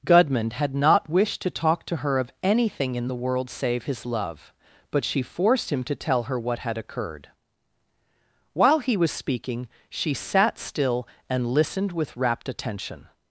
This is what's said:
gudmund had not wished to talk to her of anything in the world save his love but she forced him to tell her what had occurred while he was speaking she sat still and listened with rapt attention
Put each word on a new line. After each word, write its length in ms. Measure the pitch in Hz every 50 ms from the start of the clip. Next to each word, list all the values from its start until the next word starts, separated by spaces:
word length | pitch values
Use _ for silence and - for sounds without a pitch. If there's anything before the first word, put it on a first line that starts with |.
| -
gudmund 480 | - 170 175 175 143 135 120 110 113 113
had 200 | 117 147 139 131
not 360 | 139 143 151 165 - - -
wished 320 | 156 185 214 214 - - -
to 60 | 190
talk 340 | - - 170 156 165 - -
to 120 | - 170
her 200 | 135 131 147 135
of 140 | 131 127 120 _ _
anything 540 | - 190 214 240 240 214 - - 143 127 123
in 120 | 123 120
the 80 | 127 127
world 340 | 123 123 127 127 127 127 127
save 340 | - - 139 123 120 120 -
his 220 | - 131 - -
love 460 | 127 117 110 98 82 80 - - - _ _ _ _ _ _ _ _
but 160 | - 143 -
she 160 | - - 147
forced 500 | 123 - - - 180 214 262 247 - -
him 120 | 147 131 123
to 120 | - 143
tell 280 | - - 160 135 123 113
her 160 | 110 135 123
what 200 | 113 120 120 117
had 180 | - 120 110
occurred 520 | 110 107 - - 127 107 85 78 76 73 - _ _ _ _ _ _ _ _ _ _ _ _ _ _ _ _ _ _ _ _ _ _ _ _ _
while 260 | 156 196 - 311 311
he 180 | - - 220
was 140 | 185 170 156
speaking 580 | - - - - 131 120 - - 117 120 123 - _ _ _ _
she 240 | - - - - 139
sat 440 | - - - - 190 190 - -
still 500 | - - - - 151 139 131 120 123 127 - - _ _ _
and 180 | 127 127 123
listened 440 | 120 123 143 147 - - 190 202 190
with 260 | 175 165 156 - -
rapt 320 | 123 127 123 120 - - -
attention 580 | 123 - - 120 101 101 - - 82 73 67 - _ _ _ _